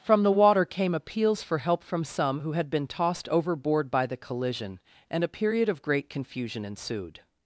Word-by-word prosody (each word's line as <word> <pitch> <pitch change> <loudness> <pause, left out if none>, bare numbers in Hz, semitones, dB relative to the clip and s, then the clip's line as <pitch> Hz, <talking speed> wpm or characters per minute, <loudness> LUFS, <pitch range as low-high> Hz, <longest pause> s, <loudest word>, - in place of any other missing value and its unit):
From 215 -2 +6
the 200 - +6
water 205 -2 +7
came 185 -1 -1
appeals 215 +7 0
for 160 -2 -1
help 170 +4 0
from 170 -2 -3
some 140 -1 -1
who 155 +1 -5
had 160 -4 -2
been 150 -3 -1
tossed 175 +3 -2
overboard 155 -4 +1
by 130 -1 +2
the 130 +1 -7
collision, 120 -7 -5 0.3
and 165 +1 0
a - - +3
period 215 +5 0
of 165 -9 -3
great 145 -2 0
confusion 120 -5 -7
ensued. 100 -4 -8
155 Hz, 195 wpm, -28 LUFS, 130-180 Hz, 0.3 s, water